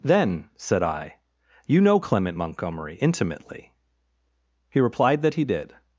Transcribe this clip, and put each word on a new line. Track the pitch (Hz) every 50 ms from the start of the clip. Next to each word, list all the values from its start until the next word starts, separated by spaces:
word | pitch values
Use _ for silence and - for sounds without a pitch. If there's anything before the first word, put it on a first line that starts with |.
| -
'Then,' | 135 175 208 170 104 87 80 80 _ _
said | _ - - 107 92 87
I, | 80 76 76 76 76 - _ _ _ _ _ _ _ _ _ _
'you | - 139 180
know | 202 202 208
Clement | 196 - - - 101 92 90 85
Montgomery | 85 85 82 78 - 90 87 85 80 78 76 78 -
intimately.' | 135 160 165 - 104 85 76 - - - - - - _ _ _ _ _ _ _ _ _ _ _ _ _ _ _ _ _ _ _ _ _
He | _ 139
replied | 127 120 - - 131 127 147 147
that | 151 156 143
he | 165 147
did. | 127 135 78 - - - _ _ _ _